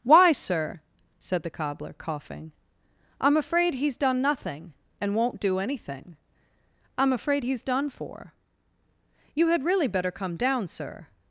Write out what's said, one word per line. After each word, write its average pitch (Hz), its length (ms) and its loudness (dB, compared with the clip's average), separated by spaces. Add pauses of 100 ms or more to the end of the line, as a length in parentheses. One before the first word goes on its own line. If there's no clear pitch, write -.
"Why, 330 280 10
sir," 160 500 -2 (380)
said 175 240 -2
the 170 60 -6
cobbler, 156 440 -6
coughing, 151 580 -8 (680)
"I'm 285 180 4
afraid 339 380 0
he's 262 220 -2
done 254 240 0
nothing, 170 520 -4 (260)
and 202 160 -2
won't 233 240 0
do 185 200 0
anything. 190 580 -8 (800)
I'm 269 160 2
afraid 285 300 -2
he's 247 200 -4
done 277 260 -2
for. - 440 -12 (1000)
You 330 140 4
had 330 160 2
really 349 240 2
better 180 240 -2
come 175 260 -6
down, 247 300 0
sir." - 400 -10 (240)